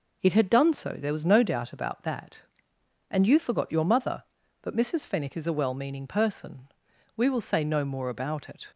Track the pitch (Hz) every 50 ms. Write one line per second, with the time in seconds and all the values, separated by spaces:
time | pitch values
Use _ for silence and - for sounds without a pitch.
0 | _ _ _ _ - 185 156 220 214 185 233 233 302 339 302 - - - - -
1 | 143 147 151 156 151 170 202 233 247 196 143 120 123 - - 127 - - - _
2 | - 160 147 - - - - - _ _ _ _ _ _ _ _ _ _ _ _
3 | _ _ - 190 196 202 269 320 - - 208 170 - - - 160 156 175 220 262
4 | - - - - _ _ _ _ _ _ _ _ _ - - 214 240 - - 311
5 | - - - 165 143 135 - 170 143 170 160 143 143 131 131 135 139 139 139 135
6 | 139 - - 202 220 220 - - - - 135 131 131 _ _ _ _ _ _ _
7 | _ _ _ - 233 277 262 240 - - - 165 151 151 156 151 143 139 135 135
8 | 127 127 117 110 131 147 156 147 - - - - - - _